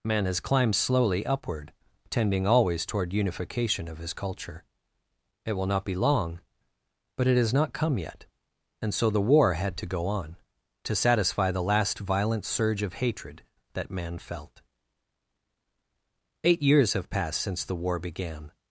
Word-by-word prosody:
Man 110 -2 0
has 90 -1 0
climbed 125 -4 +2
slowly 115 -7 +2
upward, 85 - -4 0.4
tending 100 -4 0
always 100 -8 +4
toward 95 -4 -3
unification 100 0 -1
of 80 0 -10
his 85 +1 -5
culture. 95 -2 -8 0.8
It 110 - -1
will 95 -1 -2
not 95 -1 0
be 95 - -3
long 90 -7 +1 0.8
"But 130 -1 +1
it 130 -1 +5
has 120 -2 +2
not 150 +3 +2
come 150 -3 0
yet, 80 - -10 0.6
and 105 -2 -2
so 115 -2 +2
the 105 -1 +1
war 140 -8 +6
had 90 +2 -3
to - - -5
go 85 0 -3
on, 95 -5 -4 0.5
to 110 - -1
satisfy 100 -3 +3
the 95 0 -2
last 105 +2 +1
violent 100 +1 -1
surge 110 0 0
of 100 -4 -3
hatred 120 -4 -4 0.3
that - - -6
Man 85 -2 -6
felt. - - -12 1.8
Eight 170 -2 +4
years 140 -6 +6
have 95 -1 -4
passed 85 -5 -1
since 95 -3 -3
the 95 - -5
war 90 0 -2
began. 80 -3 -8
100 Hz, 160 wpm, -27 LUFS, 90-115 Hz, 1.8 s, war